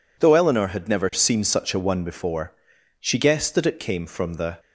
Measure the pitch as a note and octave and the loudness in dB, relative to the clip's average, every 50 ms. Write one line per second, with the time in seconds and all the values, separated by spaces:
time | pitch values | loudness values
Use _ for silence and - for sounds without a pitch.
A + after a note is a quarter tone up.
0 | _ _ _ _ - E3 D3+ E3 F3+ E3 B2+ A2 G2+ F#2 F2+ G2 F2 G#2 G#2+ F#2 | _ _ _ _ 6 6 6 6 6 4 2 2 0 0 -4 -6 -2 -2 -2 0
1 | F#2 F#2 - - - - A#2+ G#2+ G2+ - - G#2 - - - G2 F#2 F#2+ F#2+ F2+ | 0 -2 0 -2 0 0 0 0 0 0 -2 -2 -4 -2 -4 -2 0 0 -2 -2
2 | F2 F2 E2 - - F2+ E2 D#2+ D#2 - _ _ _ _ _ _ _ _ _ _ | -4 -6 -8 -6 -6 -4 -4 -4 -6 -8 _ _ _ _ _ _ _ _ _ _
3 | - - - A#2+ - C#3+ D#3 C#3+ - - - F3+ D3+ E3 - - - - G2 F2 | -4 -4 -2 2 4 2 2 2 -2 -2 -2 0 0 0 -4 -4 -6 -6 -6 -6
4 | E2+ E2 - - F#2 E2+ E2+ D#2 E2+ E2+ E2+ - _ _ | -6 -10 -6 -6 -6 -6 -4 -6 -6 -6 -6 -10 _ _